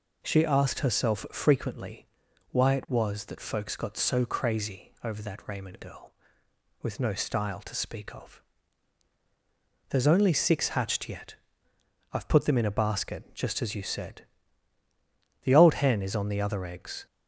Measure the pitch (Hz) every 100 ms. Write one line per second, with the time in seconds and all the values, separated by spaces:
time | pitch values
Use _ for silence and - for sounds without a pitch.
0 | _ _ - 160 160 139 139 - 135 -
1 | 120 107 - - - 139 135 117 101 107
2 | _ _ _ _ _ 123 131 135 - 123
3 | 107 101 - - - 110 104 - 107 -
4 | - 127 120 - 123 110 104 95 - _
5 | 117 104 104 92 - 101 95 90 87 -
6 | - _ _ _ _ _ _ _ 117 -
7 | 123 98 - 110 104 95 - - - 107
8 | 101 - - - _ _ _ _ _ _
9 | _ _ _ _ _ _ _ _ _ 135
10 | 131 180 208 156 - 165 - - 113 -
11 | - 92 - - _ _ _ _ _ _
12 | _ 110 - 151 - 127 110 101 107 104
13 | - 87 - - 120 - 110 104 95 -
14 | 95 - - _ _ _ _ _ _ _
15 | _ _ _ _ - 139 170 - 139 107
16 | 98 104 101 101 101 101 90 87 - -
17 | - _